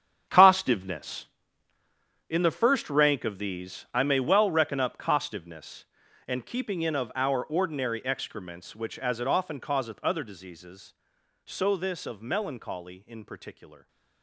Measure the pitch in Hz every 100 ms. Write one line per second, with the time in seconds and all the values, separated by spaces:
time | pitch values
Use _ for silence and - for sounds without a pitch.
0 | _ _ _ - 190 185 - 104 92 78
1 | - - - _ _ _ _ _ _ _
2 | _ _ _ 165 175 - 240 277 - 147
3 | 147 143 113 95 101 90 90 - - 123
4 | 143 135 131 196 208 160 151 135 127 -
5 | - 147 - 101 85 80 - - - _
6 | _ _ - 127 - 247 247 185 165 147
7 | 120 131 135 131 - 160 180 147 127 113
8 | 127 131 - 107 90 87 - 110 113 -
9 | 127 117 123 170 - 147 - 143 113 104
10 | 156 175 110 90 92 85 90 95 - _
11 | _ _ _ _ - - 190 190 190 175
12 | 135 104 113 190 196 127 - 92 87 92
13 | 101 117 104 104 - - 80 76 _ _
14 | _ _